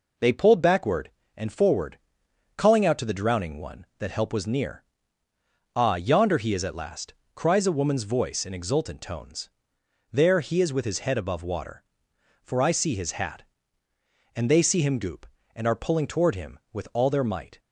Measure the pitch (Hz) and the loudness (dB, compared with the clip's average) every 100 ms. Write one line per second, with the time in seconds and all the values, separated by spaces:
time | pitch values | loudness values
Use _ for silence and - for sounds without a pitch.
0 | _ _ 120 123 208 220 165 185 107 82 | _ _ 2 6 6 6 6 2 0 -2
1 | - _ _ - 107 - 202 117 73 - | -4 _ _ -10 -10 2 2 2 -2 -10
2 | _ _ _ _ _ - 208 220 190 151 | _ _ _ _ _ 2 4 6 4 0
3 | 110 95 107 117 85 73 76 - - _ | -2 -2 0 0 -2 -8 -12 -14 -20 _
4 | 98 - 110 110 95 135 90 - _ _ | -6 -2 -2 -2 -2 -2 -4 -8 _ _
5 | _ _ _ _ _ _ _ 120 117 90 | _ _ _ _ _ _ _ 0 2 0
6 | 92 165 220 160 110 95 90 82 73 - | 2 4 4 2 0 -2 -4 -8 -12 -12
7 | - _ _ - 160 196 190 143 143 139 | -16 _ _ -4 2 2 2 0 0 -2
8 | 101 123 92 - 95 92 87 143 156 71 | -2 -2 -2 -4 -8 -8 -2 -2 -4 -12
9 | - 82 53 - - _ _ _ _ _ | -10 -12 -10 -14 -16 _ _ _ _ _
10 | _ 117 170 185 - 170 175 135 117 95 | _ 2 4 4 0 0 0 0 -4 -4
11 | 135 127 95 87 85 85 - - _ _ | -2 -2 -4 -6 -4 -6 -8 -16 _ _
12 | _ _ _ _ - 127 143 170 170 98 | _ _ _ _ -6 0 0 0 -2 -2
13 | 85 - 90 - _ _ _ _ _ _ | -6 -4 -6 -8 _ _ _ _ _ _
14 | _ _ _ - 120 160 160 185 143 131 | _ _ _ -4 2 4 4 0 0 0
15 | 95 76 - _ _ - 117 113 - 165 | -4 -8 -18 _ _ -4 -2 -2 0 -2
16 | 143 160 170 98 73 62 _ 104 - 120 | 0 2 0 0 -10 -16 _ -10 -6 0
17 | 131 143 120 90 - - _ | 0 2 0 -4 -8 -20 _